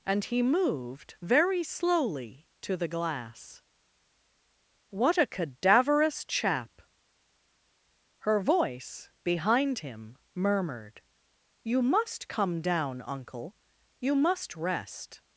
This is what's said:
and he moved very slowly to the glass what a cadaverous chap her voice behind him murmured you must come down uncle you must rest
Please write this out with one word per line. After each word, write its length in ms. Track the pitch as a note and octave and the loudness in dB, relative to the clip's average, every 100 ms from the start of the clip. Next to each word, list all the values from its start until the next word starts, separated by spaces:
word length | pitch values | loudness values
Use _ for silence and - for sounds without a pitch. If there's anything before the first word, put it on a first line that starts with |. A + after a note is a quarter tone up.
and 200 | - G3+ | 0 -2
he 160 | - B3 | 0 0
moved 720 | B3 E4 F4 C#3+ B2 C3+ - - | 2 2 2 0 -4 -10 -16 -14
very 420 | F3 C4 F4+ F#4 | 2 4 4 0
slowly 840 | D#4+ - F4 F4 B3 C#3+ A#2 C3 _ _ | -4 -2 0 2 0 -2 -8 -12 _ _
to 140 | - | -4
the 120 | F3+ E3 | -2 -2
glass 720 | E3 E3+ C#3 A2+ - - - _ _ _ _ _ _ _ _ _ _ _ _ _ | -2 -2 -4 -8 -14 -20 -20 _ _ _ _ _ _ _ _ _ _ _ _ _
what 280 | F#3+ C4 F4+ | 0 2 4
a 100 | C#4+ | 0
cadaverous 1000 | - D#3 B2+ F#3 A3 B3+ D4 D#4 - | 0 -4 0 6 6 6 4 2 -2
chap 560 | - - G#3 C#3+ A2+ - _ _ _ _ _ _ _ _ _ _ _ _ _ _ | -6 -2 0 -2 -4 -18 _ _ _ _ _ _ _ _ _ _ _ _ _ _
her 200 | G#3+ G#3+ | 0 2
voice 680 | F#3+ F4+ F3+ B2+ - - - _ | 4 2 2 -2 -12 -16 -18 _
behind 560 | F3 E3+ F3 A#3+ C#4 B3+ | -2 0 2 2 2 -2
him 400 | D3 A2 A2 C3 _ | -6 -10 -14 -16 _
murmured 680 | F#3 G3 G3+ F3 A#2+ G#2+ - _ _ _ _ _ _ | -2 0 2 0 -6 -12 -20 _ _ _ _ _ _
you 180 | A3 B3+ | -2 2
must 460 | B3 G4 A#4 - - | 4 2 0 -8 -8
come 340 | - F#3+ E3+ | -2 0 0
down 400 | D3+ E3+ C#3+ B2+ | 0 0 0 -4
uncle 520 | A#2+ C3+ B2 A#2+ D3 _ _ _ _ _ | -8 -8 -8 -10 -10 _ _ _ _ _
you 160 | B3+ C#4+ | 0 2
must 400 | D#4 F#4 - E3 | 2 0 -6 -6
rest 680 | E3+ D#3 G2 - - - _ | -2 -2 -6 -14 -16 -20 _